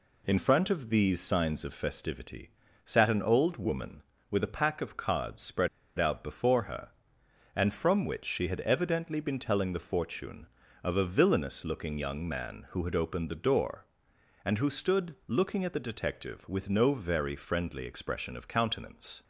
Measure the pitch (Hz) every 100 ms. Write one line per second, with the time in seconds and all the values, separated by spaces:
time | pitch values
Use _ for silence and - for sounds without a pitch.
0 | _ _ - 95 - 143 190 175 113 110
1 | 98 90 - 92 80 78 73 - 76 -
2 | 82 67 - - - _ _ _ - 120
3 | 110 107 104 120 165 165 85 67 52 50
4 | - _ _ 101 101 - 151 - 123 -
5 | - 82 57 58 - - 87 _ _ -
6 | 80 - 76 - 120 127 110 62 - _
7 | _ _ _ _ _ - 98 - 165 202
8 | 117 67 - - 87 92 - 135 165 165
9 | 165 156 151 135 - 101 92 87 - 90
10 | 80 - 58 50 - _ _ - 90 90
11 | 92 98 185 123 69 - 80 76 80 76
12 | 71 71 85 65 57 52 - 95 85 85
13 | 80 87 80 82 - 131 65 - _ _
14 | _ _ _ _ - 104 139 - - 190
15 | 175 147 - 123 190 202 180 147 120 -
16 | 78 - 64 53 - 95 - 101 127 135
17 | 85 82 71 71 - 85 85 67 62 -
18 | - 60 - 60 - 117 113 - - -
19 | - -